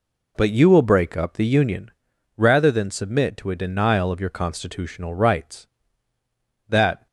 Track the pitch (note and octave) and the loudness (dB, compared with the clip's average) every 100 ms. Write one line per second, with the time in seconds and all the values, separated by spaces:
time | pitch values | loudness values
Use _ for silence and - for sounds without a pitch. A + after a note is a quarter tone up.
0 | _ _ _ - G#2+ A2 F3 F3+ A#2+ A#2+ | _ _ _ -2 -2 4 6 6 6 2
1 | F2 F2 E2+ - A2+ C#3 C3 F#2 G#2 _ | 2 -6 -8 -4 0 0 0 -4 -10 _
2 | _ _ _ - A2+ C#3 D3+ A2+ G2 - | _ _ _ 0 4 4 4 0 -4 -8
3 | G2 B2+ A#2 - G2 F#2 F#2 F#2+ A2 G#2 | -4 -2 -2 -4 -8 -6 -6 -2 0 0
4 | F2+ F2 F#2 - F2 - F2+ - F2 - | 0 -4 -6 -4 -6 -6 -12 -10 -10 -10
5 | F2 E2+ A2+ F2 - - _ _ _ _ | -10 0 0 0 -6 -20 _ _ _ _
6 | _ _ _ _ _ _ _ G#2+ G2+ - | _ _ _ _ _ _ _ 0 0 -2
7 | _ | _